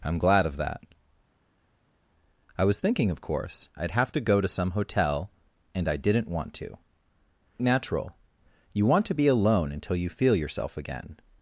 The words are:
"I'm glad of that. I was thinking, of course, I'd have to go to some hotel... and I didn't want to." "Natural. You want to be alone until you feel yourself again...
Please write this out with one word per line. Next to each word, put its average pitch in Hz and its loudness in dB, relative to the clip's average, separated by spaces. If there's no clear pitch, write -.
"I'm 80 -2
glad 90 2
of 71 -6
that. - -6
I 95 4
was 101 4
thinking, 185 2
of 76 -4
course, - -6
I'd 85 -4
have 120 0
to 151 -2
go 104 4
to 95 0
some 90 -2
hotel... 87 -2
and 87 -2
I 76 0
didn't 101 0
want 82 -6
to." - -12
"Natural. 123 0
You 104 2
want 165 4
to - -4
be 147 2
alone 104 4
until 76 -4
you 87 -2
feel 127 2
yourself - -4
again... 71 -10